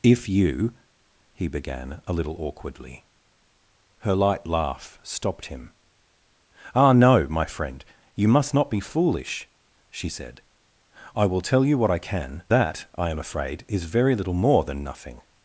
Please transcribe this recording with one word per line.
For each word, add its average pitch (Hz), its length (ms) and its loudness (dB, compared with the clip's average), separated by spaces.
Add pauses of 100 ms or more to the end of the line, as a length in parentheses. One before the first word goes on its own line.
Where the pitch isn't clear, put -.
"If 120 240 6
you" 95 460 0 (600)
he 92 140 -6
began, 69 600 -10
a 92 60 -4
little 80 240 -4
awkwardly. 65 680 -12 (920)
Her 101 160 0
light 98 320 0
laugh 80 560 -4
stopped - 440 -8
him. 64 280 -16 (1000)
"Ah, 131 200 6
no! 123 340 6
my 78 160 -2
friend, 67 400 -8 (300)
you 104 120 0
must 135 280 2
not 147 160 2
be 104 100 -2
foolish," 120 680 -4 (440)
she - 180 -8
said. 64 320 -12 (760)
"I 107 120 2
will 92 160 0
tell 135 240 2
you 147 100 4
what 113 140 2
I 87 80 0
can 76 520 -6
that, 110 360 0 (100)
I 85 140 -2
am 78 80 -4
afraid, 76 500 -8
is 95 160 -2
very 120 320 2
little 92 240 -2
more 110 240 4
than 71 180 -6
nothing. 67 380 -14 (240)